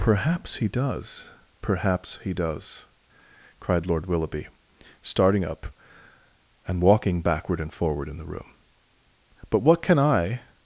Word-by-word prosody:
"Perhaps 140 - +1
he 110 - 0
does, 125 +6 -4 0.3
perhaps 95 -1 -1
he 95 - -3
does," 80 -4 -5 0.7
cried 85 -2 0
Lord 85 -1 -1
Willoughby, 80 -3 -2 0.5
starting 95 0 +3
up, - - -8 1.0
and 90 -1 -2
walking 95 -2 +5
backward 85 +1 -1
and 80 0 -6
forward 75 -3 -2
in 75 - -11
the 80 - -11
room. - - -12 0.9
"But - - +2
what 165 +4 +6
can 180 -5 +5
I 125 - +2
90 Hz, 130 wpm, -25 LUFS, 80-110 Hz, 1.0 s, what